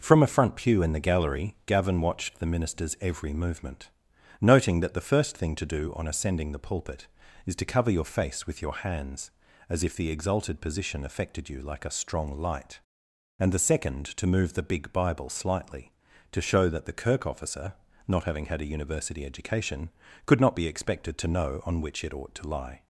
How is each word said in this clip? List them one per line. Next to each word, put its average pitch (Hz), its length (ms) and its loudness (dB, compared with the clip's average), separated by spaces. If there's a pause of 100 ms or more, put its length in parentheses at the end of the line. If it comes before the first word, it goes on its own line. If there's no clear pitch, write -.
From 156 220 10
a 135 40 8
front 123 300 4
pew 110 260 4
in 80 120 4
the 78 140 0
gallery 87 580 2
Gavin 98 340 4
watched - 400 -2
the 85 60 -2
minister's 82 560 -2
every 82 320 -4
movement, 80 560 -6 (500)
noting 104 400 6
that 87 140 0
the - 140 -4
first 143 280 2
thing 80 200 -2
to 85 100 -4
do 78 320 -4
on 80 100 -6
ascending 78 460 -2
the 71 80 -8
pulpit - 480 -8 (380)
is 90 100 -4
to - 100 -4
cover 120 240 2
your 85 140 2
face - 420 -4
with - 160 -8
your 73 140 -4
hands, 71 560 -6 (360)
as 85 140 0
if 85 140 0
the 80 160 0
exalted 90 480 -2
position 78 440 -4
affected 76 460 -8
you 67 120 -10
like 71 220 -8
a 76 60 -6
strong 73 500 -4
light, 80 380 -6 (600)
and 95 120 4
the 92 60 2
second 76 480 2 (120)
to 92 100 0
move 92 260 4
the 90 80 -2
big 80 300 -4
Bible 80 380 -2
slightly, 90 600 -4 (400)
to - 100 -2
show 92 300 4
that 78 160 -4
the 82 120 -8
kirk 127 280 0
officer, 73 480 -8 (320)
not 90 160 2
having 76 240 -4
had 80 160 -4
a 73 80 -6
university 73 560 -6
education, 80 640 -6 (360)
could 143 140 6
not 131 140 6
be 82 140 0
expected 80 500 -6
to - 100 -2
know 78 380 0
on 85 140 -2
which 76 240 -6
it 80 100 -8
ought 67 220 -12
to - 100 -12
lie. 67 360 -8 (140)